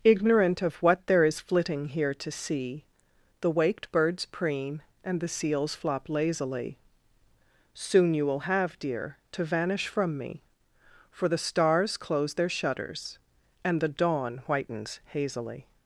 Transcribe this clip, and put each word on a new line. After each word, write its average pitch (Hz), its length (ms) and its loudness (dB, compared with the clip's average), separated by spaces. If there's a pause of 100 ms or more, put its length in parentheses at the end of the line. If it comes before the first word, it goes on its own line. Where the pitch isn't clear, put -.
Ignorant 214 600 6
of 170 180 -2
what 175 240 6
there 180 180 6
is 156 160 4
flitting 156 500 0
here 139 260 0
to - 160 -10
see, 139 540 -6 (560)
The 170 100 2
waked 165 400 0
birds 170 340 2
preen 143 560 -4 (220)
and 180 180 -2
the 170 60 -4
seals 151 480 -2
flop 143 340 -4
lazily, 147 720 -4 (960)
Soon 180 400 4
you 147 120 0
will 139 160 -2
have, 185 380 -2
Dear, 131 380 -6 (140)
to 180 120 -4
vanish 170 440 -2
from 175 300 -2
me, - 260 -12 (680)
For - 180 -2
the 160 80 0
stars 165 600 0
close 147 360 -2
their 175 160 0
shutters - 680 -6 (440)
and 175 160 0
the 156 80 0
dawn 139 600 -2
whitens 117 580 -6
hazily. 127 600 -6 (180)